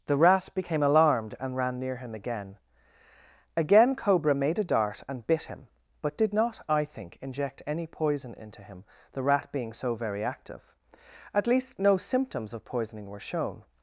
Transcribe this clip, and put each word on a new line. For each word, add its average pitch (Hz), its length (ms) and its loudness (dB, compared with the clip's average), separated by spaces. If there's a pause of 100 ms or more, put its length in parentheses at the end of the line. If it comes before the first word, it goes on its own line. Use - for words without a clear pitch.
The 143 100 2
rat 180 380 6
became 165 280 0
alarmed 143 560 4
and 131 160 -4
ran 127 240 -2
near 127 180 -4
him 120 180 -8
again. 104 420 -6 (960)
Again 208 400 4
cobra 156 380 2
made 139 240 0
a 214 60 -2
dart, 113 440 0
and 127 200 -8
bit 160 160 0
him, - 240 -12 (340)
but - 160 -4
did 208 160 0
not, 220 340 -2
I 151 180 2
think, 95 360 -12
inject 135 460 -6
any 160 180 -4
poison 143 480 -2
into 107 300 -14
him, 95 200 -14 (300)
the 135 100 -4
rat 139 280 2
being 117 220 -4
so 120 220 -2
very 104 280 -4
active; - 540 -8 (580)
at 208 140 2
least, 254 320 0
no 196 160 6
symptoms 180 580 -2
of 110 80 -10
poisoning 110 440 -4
were 101 120 -12
shown. 104 460 -6 (180)